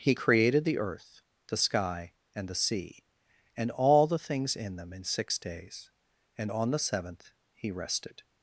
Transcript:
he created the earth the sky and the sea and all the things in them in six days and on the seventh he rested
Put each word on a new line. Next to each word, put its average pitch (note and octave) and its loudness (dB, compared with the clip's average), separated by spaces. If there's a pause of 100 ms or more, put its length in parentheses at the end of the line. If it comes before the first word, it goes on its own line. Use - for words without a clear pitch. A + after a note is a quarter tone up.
he C3 4
created A#2+ 4
the D#3+ 0
earth - -8 (240)
the A2 -4
sky F2+ 0 (200)
and G2 -6
the F2+ -8
sea - -4 (500)
and A#2+ -2
all D3 6
the E3 0
things C3+ -4
in G2+ -6
them F2 -10
in F#2+ -12
six - -2
days - -10 (440)
and G#2+ -6
on A2+ -2
the D3+ 0
seventh F2 -4 (200)
he G#2 -8
rested - -6 (200)